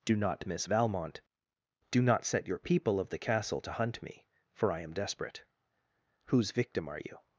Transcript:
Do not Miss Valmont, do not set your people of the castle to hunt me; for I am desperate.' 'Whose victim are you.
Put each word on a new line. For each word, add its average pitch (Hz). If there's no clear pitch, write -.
Do 113
not 101
Miss 85
Valmont, 98
do 123
not 123
set -
your 92
people 110
of 90
the -
castle 110
to 82
hunt 117
me; -
for 104
I 82
am 80
desperate.' -
'Whose 117
victim 92
are 73
you. -